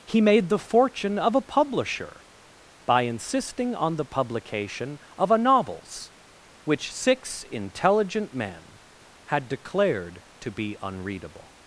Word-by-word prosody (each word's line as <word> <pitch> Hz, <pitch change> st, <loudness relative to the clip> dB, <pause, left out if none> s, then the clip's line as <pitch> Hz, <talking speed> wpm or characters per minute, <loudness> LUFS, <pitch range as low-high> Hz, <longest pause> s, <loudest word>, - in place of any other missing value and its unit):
He 225 Hz, -, +3 dB
made 210 Hz, -3 st, +6 dB
the 210 Hz, -, +3 dB
fortune 225 Hz, -4 st, +2 dB
of 230 Hz, +4 st, +2 dB
a 270 Hz, -, +5 dB
publisher 280 Hz, -3 st, -1 dB, 0.6 s
by 125 Hz, +1 st, +5 dB
insisting 245 Hz, -, -3 dB
on 160 Hz, -2 st, -1 dB
the 155 Hz, -2 st, -3 dB
publication 120 Hz, +2 st, -5 dB, 0.2 s
of 190 Hz, +4 st, +1 dB
a 225 Hz, -, +8 dB
novels 260 Hz, +3 st, +1 dB, 0.5 s
which -, -, -1 dB
six 255 Hz, 0 st, 0 dB
intelligent 185 Hz, -, 0 dB
men 95 Hz, -10 st, -8 dB, 0.5 s
had 145 Hz, -4 st, -1 dB
declared 115 Hz, -, -2 dB, 0.2 s
to 125 Hz, -, -8 dB
be 105 Hz, 0 st, -6 dB
unreadable. 95 Hz, -4 st, -10 dB
155 Hz, 125 wpm, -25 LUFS, -, 0.6 s, a